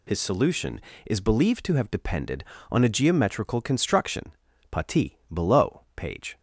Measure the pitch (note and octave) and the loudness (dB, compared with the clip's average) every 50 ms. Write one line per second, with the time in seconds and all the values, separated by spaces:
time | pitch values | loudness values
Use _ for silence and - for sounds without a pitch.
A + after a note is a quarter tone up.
0 | _ - G#2 - - - F#2+ F2+ C3 F3 F3 - - C3+ A#2 - - - - - | _ -4 -4 -4 -2 -4 0 0 2 0 0 -2 -6 -6 -8 -10 -14 -20 -20 -8
1 | - - A2 G2 G2 A2 A2 A#2 E3 A3 A#3+ - - - E3+ C3+ A2 - - - | -2 0 0 2 2 2 4 4 4 2 2 -2 -2 0 0 0 0 -2 -4 -4
2 | _ - - D2+ C2+ - B1+ C#2 - - - - - - - A#2 B2 A#2 G#2 - | _ -2 -2 -2 -2 -4 -6 -8 -8 -16 -20 -20 -10 -2 2 4 4 4 2 2
3 | C3+ D#3+ F3+ D#3+ A2+ G2 - - G#2 - - A#2 - - C3+ B2+ - - - F#3+ | 2 4 4 4 2 2 0 -4 -6 -4 -4 -4 -2 -2 -2 -2 0 2 2 2
4 | - - - - - - - _ _ _ _ _ _ _ - E2 D#2 - - E3 | 2 0 -10 -10 -12 -14 -20 _ _ _ _ _ _ _ -6 -4 -4 0 0 0
5 | G2+ - _ _ _ _ E2 E2+ E2+ F2+ A#2+ C#3+ - - - - _ _ _ - | 0 0 _ _ _ _ -4 -2 0 4 4 4 2 2 -4 -16 _ _ _ -8
6 | - - - - - - - _ | -8 -8 -8 -10 -12 -14 -14 _